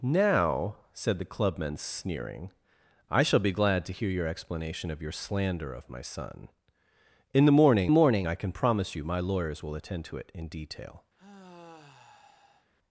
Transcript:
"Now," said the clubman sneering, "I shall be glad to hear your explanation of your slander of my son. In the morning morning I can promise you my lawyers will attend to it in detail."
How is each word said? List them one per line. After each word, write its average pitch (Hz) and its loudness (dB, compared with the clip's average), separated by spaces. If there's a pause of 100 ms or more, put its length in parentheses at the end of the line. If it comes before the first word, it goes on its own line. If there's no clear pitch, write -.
"Now," 113 0 (160)
said 101 -2
the 87 -6
clubman 80 -2
sneering, 65 -6 (560)
"I 113 2
shall 135 4
be 98 2
glad 95 2
to 92 -8
hear 101 -4
your 90 -2
explanation 80 -6
of 78 -8
your 78 -6
slander 90 -4
of - -14
my 62 -10
son. 52 -10 (840)
In 139 8
the 147 8
morning 139 6
morning 127 6
I 85 0
can 92 -4
promise 107 0
you 76 -6
my 87 -2
lawyers 90 -4
will 76 -8
attend 82 -8
to 76 -10
it - -12
in 82 -10
detail." - -14 (1900)